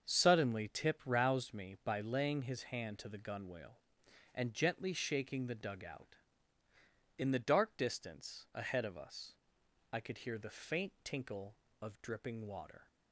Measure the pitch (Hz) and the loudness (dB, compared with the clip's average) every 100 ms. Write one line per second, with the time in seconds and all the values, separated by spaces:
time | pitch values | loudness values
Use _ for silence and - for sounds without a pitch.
0 | - - 180 175 131 110 107 - 156 - | 0 6 8 8 8 2 -2 0 0 0
1 | 135 120 127 131 - 107 92 98 - 104 | 2 6 6 4 0 -8 -8 -6 -2 -2
2 | 107 131 143 147 127 123 - 123 113 104 | 0 2 2 0 -2 -6 -4 -4 -4 -6
3 | 107 101 101 101 95 87 69 - _ _ | -10 -10 -6 -6 -6 -10 -14 -18 _ _
4 | - - - - 123 107 160 - 190 175 | -20 -20 -10 -2 -2 2 2 2 -4 -2
5 | - 143 135 135 123 113 107 98 85 73 | 0 0 0 -2 -2 -4 -6 -6 -8 -12
6 | - - _ _ _ _ _ - - _ | -14 -20 _ _ _ _ _ -20 -20 _
7 | _ - 131 131 117 160 214 - 123 - | _ -2 2 2 6 4 4 0 -2 -2
8 | 92 76 - - - - - 127 110 85 | -10 -12 -12 -14 -12 -8 -2 0 -2 -6
9 | 65 - - _ _ _ _ _ _ 117 | -12 -12 -14 _ _ _ _ _ _ -6
10 | - 110 - 110 104 - - 160 196 _ | -6 -8 -6 -6 -8 -12 -2 -2 -2 _
11 | - 143 127 101 98 - _ _ 110 104 | -6 -4 -4 -6 -8 -14 _ _ -10 -8
12 | - 110 131 113 107 95 78 - - _ | -6 -6 -4 -6 -6 -8 -8 -16 -20 _
13 | _ | _